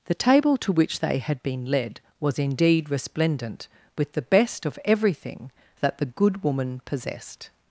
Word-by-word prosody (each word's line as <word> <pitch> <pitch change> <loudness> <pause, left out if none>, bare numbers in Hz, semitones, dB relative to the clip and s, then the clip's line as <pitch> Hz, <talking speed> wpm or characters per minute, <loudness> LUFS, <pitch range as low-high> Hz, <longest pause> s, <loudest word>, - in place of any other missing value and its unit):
The 175 - -1
table 280 +7 +5
to 220 - -1
which 160 -3 +2
they - - -1
had 145 0 -4
been 130 -2 -4
led 130 -4 -2 0.2
was 145 -3 -1
indeed 155 +3 +3
resplendent 140 -3 -3 0.3
with 145 -1 -2
the 150 - -3
best 195 - +3
of 150 - -4
everything 210 - 0 0.3
that 140 0 -1
the 145 - -1
good 195 +10 0
woman 130 -3 -2
possessed. 140 -4 -8
150 Hz, 165 wpm, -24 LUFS, 135-185 Hz, 0.3 s, table